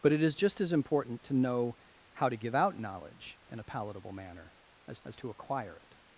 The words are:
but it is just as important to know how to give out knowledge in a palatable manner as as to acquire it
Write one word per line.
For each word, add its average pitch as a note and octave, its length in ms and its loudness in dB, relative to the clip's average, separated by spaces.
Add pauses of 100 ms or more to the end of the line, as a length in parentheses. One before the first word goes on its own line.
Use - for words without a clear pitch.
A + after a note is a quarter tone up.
but D3 100 8
it D3+ 120 4
is D#3 120 4
just G3 240 2
as E3+ 140 2
important C3 500 0
to - 100 -4
know B2 440 2 (360)
how C#3 140 2
to B2 80 2
give A2+ 200 -4
out F3+ 220 4
knowledge F#2+ 640 -10 (100)
in A#2 100 -10
a A2 40 -10
palatable G2+ 480 -8
manner F2+ 440 -14 (320)
as B2+ 180 -12
as B2+ 120 -14
to B2 140 -8
acquire G#2+ 460 -6
it - 220 -20 (180)